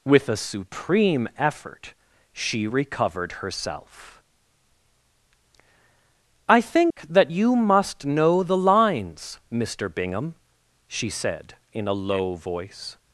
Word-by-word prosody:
With 140 -1 +5
a 110 - -1
supreme 130 - 0
effort 150 +1 -4 0.4
she 110 -2 -3
recovered 110 - -2
herself. - - -9 2.3
"I 225 +3 +8
think 330 +9 +1
that 185 -1 +5
you 220 +8 +2
must 200 -9 +2
know 155 +6 +3
the 190 +1 0
lines, 190 - +2
Mister 115 -3 -4
Bingham," 95 - -6 0.5
she - - -5
said - - -6 0.2
in 110 -2 -7
a 100 - 0
low 95 -2 -3
voice. 90 +3 -10
140 Hz, 105 wpm, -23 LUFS, -, 2.3 s, I